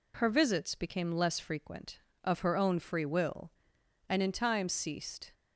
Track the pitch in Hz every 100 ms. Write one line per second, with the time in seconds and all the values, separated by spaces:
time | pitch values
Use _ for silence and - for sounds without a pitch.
0 | _ - 233 233 294 175 - - 170 185
1 | 170 165 175 - - 151 - - - -
2 | _ _ 185 175 175 175 196 175 - 170
3 | 147 170 160 - - _ _ _ _ _
4 | - 190 190 185 240 220 185 - 165 143
5 | - - - _ _